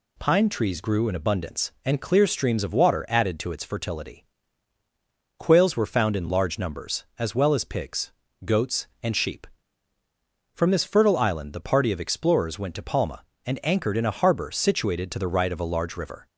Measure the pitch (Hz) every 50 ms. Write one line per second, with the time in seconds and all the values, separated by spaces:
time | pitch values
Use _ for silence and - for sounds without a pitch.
0 | _ _ _ - - - 160 196 220 208 - - 117 98 90 82 - 113 107 107
1 | 117 110 92 82 76 107 101 92 82 80 - - - - _ _ _ 127 143 135
2 | - - 180 196 208 190 - - - 123 113 107 95 87 92 120 170 180 104 78
3 | - - 113 117 110 95 85 78 - 90 82 73 - - 104 98 - - 85 78
4 | 76 - - - _ _ _ _ _ _ _ _ _ _ _ _ _ _ _ _
5 | _ _ _ _ _ _ _ _ - - 160 170 185 185 - 120 107 - - 120
6 | 110 107 104 98 87 80 90 92 95 87 - - 95 82 73 73 - - - -
7 | - _ _ - 117 104 98 123 139 151 151 127 - _ - 98 71 - - -
8 | - - _ _ _ _ _ _ 95 90 110 107 123 123 - - - _ _ _
9 | - 117 110 - - 101 - - - - - _ _ _ _ _ _ _ _ _
10 | _ _ _ _ _ _ _ _ _ _ _ - 170 180 190 175 - - - 208
11 | 214 214 185 127 120 104 87 78 76 73 76 87 - - - 139 127 117 95 82
12 | 85 - - - - 165 175 127 82 82 78 - 101 90 - - - - - 139
13 | 117 80 62 - _ _ _ _ _ 127 135 - - 151 180 196 - 107 98 113
14 | 117 107 - - - 190 160 95 78 71 - - - 202 196 - - 104 90 85
15 | 92 90 - 92 95 90 85 90 90 92 90 80 87 85 85 82 85 85 - 87
16 | 82 - - - - _ _